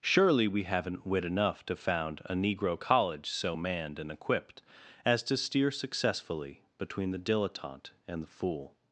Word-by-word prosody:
Surely 165 - +7
we 100 0 0
haven't 90 -1 -2
wit 95 -1 +1
enough 95 +4 +1
to - - -1
found 80 -2 -2
a 95 - -5
Negro 95 -2 +1
college - - +3
so 85 - -1
manned 80 -3 -3
and 75 0 -7
equipped 75 - -2 0.4
as 120 -1 +4
to 135 +3 +1
steer 135 +1 +2
successfully 100 - -2 0.2
between 95 -2 -4
the 95 - -4
dilettante 90 -9 -2 0.2
and 85 -2 -6
the 80 - -11
fool. 75 -7 -5
95 Hz, 160 wpm, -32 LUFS, 80-110 Hz, 0.4 s, Surely